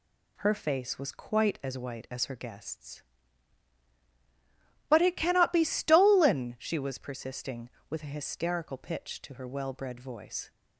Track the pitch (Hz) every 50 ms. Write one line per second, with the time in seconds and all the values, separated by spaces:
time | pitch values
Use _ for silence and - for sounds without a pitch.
0 | _ _ _ _ _ _ _ - - 202 214 - - 156 139 131 123 - - -
1 | 139 - - - - - 214 214 220 214 - - - 135 123 131 120 123 117 117
2 | - _ 123 123 - - 131 120 - 117 101 104 - - - _ - - - -
3 | _ _ _ _ _ _ _ _ _ _ _ _ _ _ _ _ _ _ _ _
4 | _ _ _ _ _ _ _ _ _ _ _ _ _ _ _ _ _ _ 302 320
5 | 339 370 359 - - 339 359 359 349 - - 339 330 - - - - - 311 349
6 | 392 415 415 381 339 247 170 135 123 120 120 _ - - 170 151 135 139 131 -
7 | - - 135 - - 135 - - - - 123 117 117 123 _ _ _ _ 165 156
8 | 156 143 143 151 - - - _ 160 175 175 175 160 - 180 - - - 175 -
9 | _ - - - - - 123 123 131 123 131 139 135 135 131 - 135 127 123 120
10 | 127 131 120 104 98 117 - - - - _ _ _ _ _